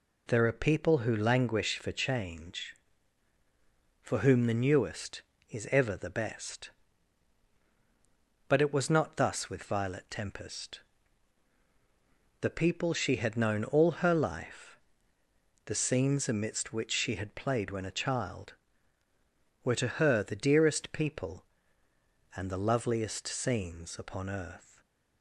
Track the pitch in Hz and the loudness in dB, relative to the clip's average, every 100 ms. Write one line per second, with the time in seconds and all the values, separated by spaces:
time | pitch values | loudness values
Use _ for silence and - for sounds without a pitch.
0 | _ _ - 120 117 - - 151 165 156 | _ _ 0 2 2 2 0 2 4 2
1 | 113 110 107 127 120 104 - - - - | 2 2 4 4 2 0 -2 -4 -6 -4
2 | - 127 92 82 82 - - - _ _ | -2 -2 -4 -12 -12 -12 -12 -16 _ _
3 | _ _ _ _ _ _ _ _ _ _ | _ _ _ _ _ _ _ _ _ _
4 | - 120 127 123 117 113 131 147 92 - | -4 2 6 6 4 2 4 4 2 -4
5 | - - _ _ _ 113 - 135 117 90 | -12 -14 _ _ _ -12 2 2 2 -4
6 | 90 117 107 - - - - _ _ _ | -6 -4 -6 -8 -14 -14 -18 _ _ _
7 | _ _ _ _ _ _ _ _ _ _ | _ _ _ _ _ _ _ _ _ _
8 | _ _ _ _ _ 139 147 147 123 160 | _ _ _ _ _ 2 4 2 2 2
9 | - - 120 - - 92 - 104 98 92 | 2 0 0 0 -8 -10 -2 -2 -2 -6
10 | - - 104 - 92 - - - _ _ | -10 -8 -8 -8 -12 -14 -14 -16 _ _
11 | _ _ _ _ _ _ _ _ _ _ | _ _ _ _ _ _ _ _ _ _
12 | _ _ _ _ 113 - 170 165 170 156 | _ _ _ _ -2 2 2 2 -2 0
13 | - 117 113 117 110 107 110 147 170 151 | 0 0 0 2 2 2 2 4 4 4
14 | 175 170 110 80 - - - - _ _ | 2 4 0 -2 -12 -16 -20 -20 _ _
15 | _ _ _ _ _ _ - 107 - 127 | _ _ _ _ _ _ -6 -2 2 2
16 | 135 143 135 107 110 - - 113 120 - | 2 2 0 -2 -2 -6 -6 -6 -2 -2
17 | - 98 101 - - 127 98 98 92 - | -2 -4 -6 -6 -2 -2 -2 -6 -6 -4
18 | - 127 90 92 98 - _ _ _ _ | -2 -2 -2 -10 -18 -20 _ _ _ _
19 | _ _ _ _ _ _ 131 120 120 - | _ _ _ _ _ _ -2 0 -2 2
20 | 156 113 98 101 139 147 156 - - - | 2 2 0 -2 4 6 4 2 -8 -4
21 | 151 - 87 90 _ _ _ _ _ _ | -4 -4 -10 -10 _ _ _ _ _ _
22 | _ _ _ - 95 92 104 117 120 113 | _ _ _ -8 -6 -2 0 0 0 -2
23 | 107 - - - - 120 90 82 85 - | -4 -6 -8 -4 -2 -2 -4 -10 -14 -14
24 | - 95 95 98 85 82 - - _ _ | -10 -8 -6 -6 -8 -14 -20 -20 _ _
25 | _ _ | _ _